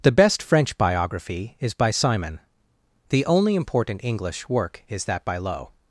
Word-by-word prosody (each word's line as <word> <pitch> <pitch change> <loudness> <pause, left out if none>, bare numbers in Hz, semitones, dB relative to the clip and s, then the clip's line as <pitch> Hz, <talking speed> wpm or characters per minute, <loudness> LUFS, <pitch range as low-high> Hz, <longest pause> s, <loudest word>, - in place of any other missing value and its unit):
The 140 - +8
best 200 +5 +6
French 155 -5 +2
biography 90 +3 -2
is 120 -6 -4
by 115 -3 +2
Simon; 90 -8 0 0.7
the 135 0 +3
only 190 +5 +4
important 120 - -2
English 105 -9 -5
work - - -2
is - - -5
that - - -3
by 90 - -4
Lowe. 90 0 -7
115 Hz, 165 wpm, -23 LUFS, 90-140 Hz, 0.7 s, The